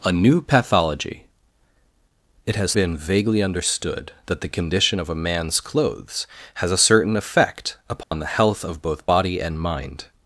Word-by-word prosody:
A 95 - +2
New 120 - +5
Pathology 85 - +1 1.2
It 110 - -1
has 100 -5 0
been 90 -6 0
vaguely 100 +7 +1
understood 90 -2 -2
that - - -5
the - - -7
condition 95 +4 +2
of 85 - -7
a 85 - -4
man's 85 0 -1
clothes - - -3 0.3
has 90 - -2
a 95 - 0
certain 110 +3 +6
effect 105 - 0
upon 80 - -8
the 75 - -7
health 105 +2 +1
of 85 -5 -9
both 80 0 -6
body 90 0 +2
and 80 -1 -5
mind. 70 -5 -6
90 Hz, 160 wpm, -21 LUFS, 80-100 Hz, 1.2 s, certain